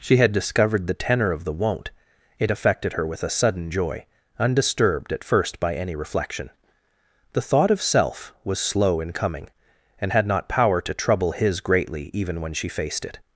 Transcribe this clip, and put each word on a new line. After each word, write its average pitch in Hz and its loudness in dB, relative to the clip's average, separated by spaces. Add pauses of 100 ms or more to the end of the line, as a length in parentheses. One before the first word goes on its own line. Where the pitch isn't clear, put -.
She 127 6
had 120 6
discovered 101 2
the 92 -2
tenor 120 0
of 80 -4
the 78 -4
won't; 98 -2 (480)
it 107 0
affected 101 0
her 80 0
with 80 -6
a 82 -2
sudden 92 0
joy, 85 -2 (340)
undisturbed 117 0
at - -6
first - 0
by 87 -2
any 87 -6
reflection. 76 -6 (840)
The - 0
thought 160 2
of 208 2
self - 0 (120)
was 98 -2
slow 95 2
in 82 -6
coming, 85 -6 (500)
and 98 -4
had 107 2
not 98 0
power 101 2
to 82 -6
trouble 92 0
his 92 0
greatly 80 0
even 90 -4
when 80 -6
she 90 -6
faced - -6
it. - -14 (200)